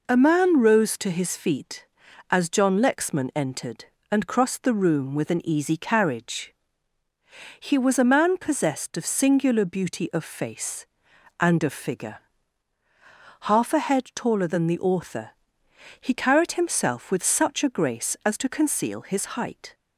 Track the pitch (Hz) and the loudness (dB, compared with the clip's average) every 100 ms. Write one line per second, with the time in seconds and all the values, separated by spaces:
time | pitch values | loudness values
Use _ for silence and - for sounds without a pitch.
0 | - 247 285 349 370 311 220 220 220 - | 2 4 6 6 4 6 6 6 4 -2
1 | 202 170 180 - - 135 - - _ _ | -4 -4 -4 -4 -2 -2 -6 -18 _ _
2 | _ - - 185 170 - 196 190 262 - | _ -20 -2 0 0 2 2 4 2 0
3 | - 156 131 151 131 127 127 110 - _ | -4 -4 -2 -4 -4 -6 -10 -12 -18 _
4 | _ 208 190 - 254 - 269 214 185 147 | _ -2 0 0 0 0 -2 2 2 2
5 | 131 143 151 175 - 151 139 160 - 226 | -2 -4 -2 -2 0 -4 -2 -4 0 0
6 | 180 117 - - - _ _ _ _ _ | 0 -2 -10 -12 -12 _ _ _ _ _
7 | _ _ _ - - - - 285 254 254 | _ _ _ -20 -20 -18 -2 2 2 4
8 | 247 277 349 370 - 285 170 - - - | 4 4 4 0 -2 -2 -2 -2 -8 -8
9 | - - 277 277 269 226 185 190 185 - | -6 0 4 4 4 0 0 -2 -6 -4
10 | 175 165 - - 120 110 - - - _ | -4 -4 -6 -8 -8 -8 -10 -10 -18 _
11 | _ _ _ - 175 170 151 - - 120 | _ _ _ 0 2 2 0 -4 -10 -8
12 | 110 104 _ _ _ _ _ _ _ _ | -12 -14 _ _ _ _ _ _ _ _
13 | - - - _ - 214 240 311 - 269 | -20 -20 -20 _ 0 2 2 -2 0 -2
14 | - - 240 214 175 175 165 170 185 185 | -2 -6 -2 0 0 0 -2 0 0 0
15 | - 113 110 _ _ _ _ _ - - | -4 -12 -14 _ _ _ _ _ -20 -10
16 | - 254 254 294 339 - 339 - 156 120 | -6 -2 2 4 2 -2 -2 0 -2 -4
17 | - 185 - - 311 - 285 - 147 113 | -4 -2 0 0 0 0 -4 0 -2 -2
18 | - - 214 214 262 - 302 - 120 101 | -8 -4 -4 -2 -6 0 0 0 -4 -6
19 | - 196 - - 202 - - _ _ | -6 -6 -4 -8 -8 -10 -20 _ _